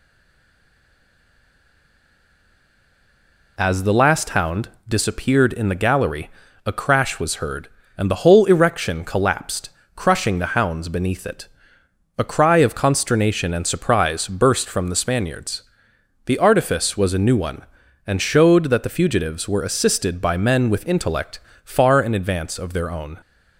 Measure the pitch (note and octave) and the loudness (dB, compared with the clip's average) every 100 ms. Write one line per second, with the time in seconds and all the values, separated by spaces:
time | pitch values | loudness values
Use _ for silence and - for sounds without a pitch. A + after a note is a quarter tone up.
0 | _ _ _ _ _ _ _ _ _ _ | _ _ _ _ _ _ _ _ _ _
1 | _ _ _ _ _ _ _ _ _ _ | _ _ _ _ _ _ _ _ _ _
2 | _ _ _ _ _ _ _ _ _ _ | _ _ _ _ _ _ _ _ _ _
3 | _ _ _ _ _ - F#2+ F#2+ G2 G#2+ | _ _ _ _ _ -4 -2 0 0 4
4 | C#3 D#3 - G#2 E2 F2 A#2 _ - G#2+ | 4 2 -2 -2 -2 -4 -8 _ -4 -2
5 | - - - C3+ B2+ - G#2 F#2 G#2+ C#3+ | -2 -4 0 4 2 2 -2 0 0 2
6 | G2 D2+ D#2+ - _ _ - - - C3+ | 0 -4 -12 -18 _ _ -8 -6 0 0
7 | B2 - E2 - D2+ C#2 - - _ - | 0 -6 -6 -6 -8 -8 -14 -20 _ -6
8 | G2 F#2+ E3 G#3 G3 F3 E3+ - - E2 | -4 2 6 8 8 4 4 0 -6 -6
9 | - G2 F#2+ - - - - _ _ - | -4 -2 0 -2 -6 -10 -12 _ _ -4
10 | F#3 F#3 - F2+ E2+ A#2 G2 D#2+ E2+ F2 | 0 0 0 -2 -2 -2 -2 -4 -6 -4
11 | F#2 F#2 - - - _ _ _ _ _ | -4 -4 -8 -14 -18 _ _ _ _ _
12 | _ - - - D#3 E3+ B2 - C#3 C#3 | _ -8 -4 2 4 6 4 2 0 0
13 | - A#2 G#2+ G2+ F2 E2+ E2+ - - A2+ | 0 0 0 0 -4 -4 -4 -4 0 2
14 | E2 D#2+ - F#2 C3 A#2+ - - F2+ F2+ | 2 -2 -8 2 2 2 -2 -4 -2 -4
15 | - B2 F2 C2 - - _ _ _ _ | -2 -2 -4 -8 -12 -12 _ _ _ _
16 | _ _ - C3+ F#3+ G#3 - E2+ - - | _ _ -4 2 4 4 2 -4 -2 0
17 | F#2+ F#2 G#2 B2 D#2+ B1+ - _ _ _ | 0 2 2 2 -2 -10 -20 _ _ _
18 | - G2 - D3 E3 E3+ D#3 A#2 - - | -6 -4 0 4 6 6 4 -2 -2 -2
19 | D#3+ G#2 D#2+ D#2+ - G2 E2 - A3 - | 0 0 -2 -6 -4 -4 -2 0 0 0
20 | F#2 F2 F2 F2 A2+ B2+ A#2+ G#2 - F3+ | -4 -2 -2 0 0 2 2 0 0 -2
21 | F2+ D2+ - - - - - - B2+ C#3 | -2 -4 -8 -14 -20 -20 -6 2 4 4
22 | A2+ G#2+ F#2 F2+ D#2+ - F2 E2+ E2+ E2 | 2 -2 -2 -4 -6 -10 -6 -6 -6 -8
23 | D2+ D#2+ _ _ _ | -10 -14 _ _ _